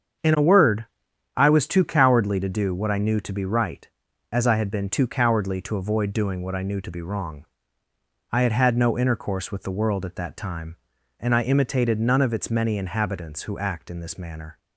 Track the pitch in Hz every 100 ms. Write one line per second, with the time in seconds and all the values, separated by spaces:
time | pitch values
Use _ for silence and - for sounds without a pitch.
0 | _ _ 160 156 151 196 135 107 110 _
1 | _ _ _ - 143 151 - 190 180 160
2 | 131 123 101 101 95 98 98 90 104 101
3 | 107 110 - 98 95 113 101 76 - _
4 | _ _ _ 120 117 110 104 104 98 -
5 | 127 - 120 113 95 95 - 104 95 107
6 | 104 104 104 92 90 92 95 101 92 87
7 | 85 101 85 73 - _ _ _ _ _
8 | _ _ _ 123 123 110 127 120 120 107
9 | 127 117 - 95 - 98 98 95 110 101
10 | 90 - 85 - 98 85 80 82 _ _
11 | _ _ 123 120 107 139 135 135 120 107
12 | 117 131 127 110 - 113 113 104 92 110
13 | 101 90 82 80 - 85 98 85 - 87
14 | 82 - 85 80 78 - _